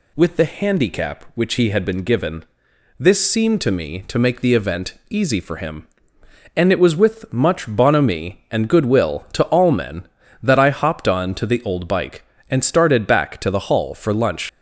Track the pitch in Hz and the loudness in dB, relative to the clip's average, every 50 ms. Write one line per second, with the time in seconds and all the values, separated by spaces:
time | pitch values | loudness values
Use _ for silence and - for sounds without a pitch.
0 | _ _ _ 143 170 170 - - 170 - - - 196 202 196 175 131 90 - - | _ _ _ 0 0 0 2 0 -2 -2 -2 -4 -2 -2 0 0 0 -2 -2 -4
1 | 80 76 71 - - - _ 113 117 113 - - 120 107 98 101 90 98 90 92 | -6 -6 -6 -12 -16 -14 _ -6 -4 -4 0 0 0 0 0 -2 -2 -2 -4 -4
2 | 90 101 117 98 87 80 80 80 - _ _ _ _ _ _ _ _ _ _ _ | 0 -2 -2 0 -2 -6 -8 -10 -14 _ _ _ _ _ _ _ _ _ _ _
3 | 123 175 202 - - - - 226 226 220 220 208 - 120 98 87 80 71 80 92 | 2 2 2 4 0 -2 -2 0 0 0 0 0 0 -2 -2 -2 -4 -6 -8 -10
4 | - - - 120 120 123 123 - - 123 120 113 98 101 87 90 92 - - _ | -10 -4 -2 0 0 0 0 0 0 2 2 2 0 -2 -4 -4 -8 -10 -14 _
5 | _ _ - 208 208 151 - 92 - - 82 - - 78 78 78 - _ _ _ | _ _ -4 -4 -2 -2 -2 -4 -4 -6 -10 -8 -8 -10 -10 -12 -16 _ _ _
6 | _ _ _ _ - - - _ _ - _ 156 175 185 190 - 180 175 156 160 | _ _ _ _ -20 -20 -20 _ _ -6 _ 2 4 4 6 6 4 4 4 4
7 | 214 220 220 - - - - 117 135 165 185 - - - 107 104 123 143 151 151 | 2 2 2 -4 -16 -8 -2 0 2 2 0 -2 -6 -6 0 2 4 4 4 4
8 | 143 117 90 80 82 90 - _ _ _ 113 110 110 110 170 170 143 120 131 127 | 4 2 0 -2 -6 -10 -12 _ _ _ -4 -4 0 2 2 2 4 4 2 2
9 | 85 78 73 73 - - - - 147 - 151 175 185 175 139 87 67 62 76 87 | 2 2 -2 -8 -10 -8 -2 -2 0 2 2 2 4 2 2 0 -4 -8 -12 -14
10 | - _ _ _ _ _ _ _ - 123 131 131 135 143 135 - - 156 160 - | -14 _ _ _ _ _ _ _ 0 2 4 4 4 2 2 0 -2 -2 -2 0
11 | - 107 92 92 92 92 95 - 120 104 120 117 - 104 92 90 90 85 98 90 | -2 0 0 0 -2 -4 -4 -6 -2 -2 -2 -2 -2 -4 -4 -4 -4 -2 -2 -2
12 | 76 65 - - _ _ _ _ _ _ 131 131 131 - - 165 170 160 139 117 | -2 -4 -10 -18 _ _ _ _ _ _ -4 -2 -2 0 2 2 4 4 2 2
13 | 104 - 120 98 73 - - - - 101 95 98 - - 151 107 73 67 69 - | 2 2 0 0 0 -4 -10 -6 -4 -4 -4 -4 -4 -2 -2 -2 -2 -4 -10 -6
14 | - 107 104 107 117 107 82 - - - _ _ | -4 -2 -2 0 -2 -2 -4 -6 -10 -12 _ _